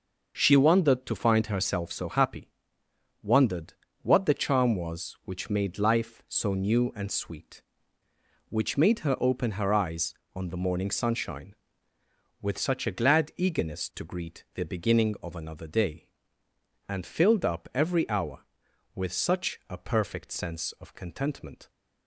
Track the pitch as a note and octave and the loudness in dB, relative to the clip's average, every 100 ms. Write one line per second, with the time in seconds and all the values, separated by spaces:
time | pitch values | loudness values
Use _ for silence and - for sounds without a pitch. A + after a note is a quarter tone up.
0 | _ _ _ - - C#3+ C#3+ F#3 D3+ B2+ | _ _ _ -2 6 8 8 6 4 2
1 | - A2 A#2 A2 G#2+ G2 - F#2 E2+ - | 0 0 4 4 2 -2 -2 -2 -4 -6
2 | E2+ - C3 E2+ - _ _ _ _ _ | -4 0 0 -2 -16 _ _ _ _ _
3 | _ _ G2+ B2+ B2 F2+ D#2+ _ _ _ | _ _ 2 4 4 0 -6 _ _ _
4 | G#2+ F3 F#3 - - C3+ B2+ G2 E2+ E2 | 2 2 4 -2 0 2 2 0 -2 -6
5 | - - - F#2+ - G2+ G2 F#2+ G#2+ A#2 | -10 -14 -10 -10 -2 0 0 0 2 2
6 | A#2 - _ - G#2 G2 G2 A#2 A#2+ G#2+ | -2 -12 _ -4 -2 0 2 2 2 -2
7 | G2 - - D#2 - - _ _ _ _ | -4 -6 -6 -12 -12 -20 _ _ _ _
8 | _ _ _ _ _ G#2+ A2 - F3 A3+ | _ _ _ _ _ -2 0 4 4 4
9 | D3 B2+ B2+ B2+ A#2 G2 G2 G#2 E2+ E2 | 0 2 0 0 -2 0 2 2 0 -4
10 | - - _ F#2 F#2 F2 F#2 F2+ G2 - | -6 -10 _ -6 -4 -2 0 0 -2 0
11 | A#2 A#2 - D2 G2+ - _ _ _ _ | 0 0 -4 -8 -12 -20 _ _ _ _
12 | _ _ _ _ G2+ G2 - C3 A#2 F#2+ | _ _ _ _ -4 -2 -4 -2 -4 0
13 | A#2+ D#3 D3+ - F3+ - E2 D2 - - | 2 2 0 -2 -2 0 -4 -6 -10 -10
14 | E2 F2+ E2 - _ - E2+ F2+ A2+ A#2 | -8 -6 -8 -12 _ -8 -6 -2 2 2
15 | A2 G#2 F2 E2+ D#2+ D#2+ D#2+ A2+ G2 D2+ | 2 -2 -8 -8 -10 -10 -4 0 0 -4
16 | _ _ _ _ _ _ _ _ - F#2+ | _ _ _ _ _ _ _ _ -6 -6
17 | F#2 - F#3+ A3 F#2+ E2+ - B2 E3 F3 | -6 2 2 4 0 -2 -6 -2 0 0
18 | - G#2 D#2+ C2+ _ _ _ _ _ F#2+ | 0 -2 -2 -8 _ _ _ _ _ -4
19 | F#2 - - F#3 - - _ F#2 - A2+ | -4 -2 -2 0 -2 -8 _ -12 0 0
20 | G2+ - - - E2+ E2 - - - - | 0 -6 -10 -8 -6 -6 -10 -10 -18 -12
21 | F2 - C#3+ - C#2+ - - _ _ _ | -12 -4 -4 -4 -12 -14 -20 _ _ _